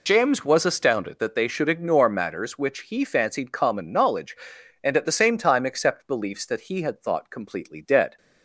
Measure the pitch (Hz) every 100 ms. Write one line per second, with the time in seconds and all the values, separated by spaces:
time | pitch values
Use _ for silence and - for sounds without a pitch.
0 | - 214 254 277 139 160 180 - 135 110
1 | 87 - 110 - 117 - 151 165 170 156
2 | 117 101 85 82 113 - 139 - - 233
3 | 277 139 107 - 127 - 131 104 82 143
4 | 254 98 - - - - - _ - 143
5 | - - 226 233 170 127 131 - 143 -
6 | - 127 104 101 - 117 - 185 151 107
7 | - 85 _ 131 101 98 - 78 78 135
8 | 80 _ _ _